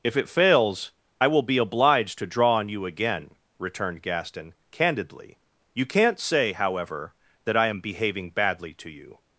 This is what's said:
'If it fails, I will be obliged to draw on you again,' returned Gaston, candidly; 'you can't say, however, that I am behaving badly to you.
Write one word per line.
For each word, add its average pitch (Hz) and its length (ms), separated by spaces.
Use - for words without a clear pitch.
'If 120 140
it 131 120
fails, 139 640
I 131 80
will 151 160
be 127 140
obliged 120 600
to 104 80
draw 117 300
on 104 120
you 101 180
again,' 90 460
returned 90 440
Gaston, 82 520
candidly; - 640
'you 127 120
can't 214 340
say, 127 340
however, 87 600
that 110 140
I 113 100
am 104 120
behaving 95 520
badly 87 420
to - 160
you. 65 300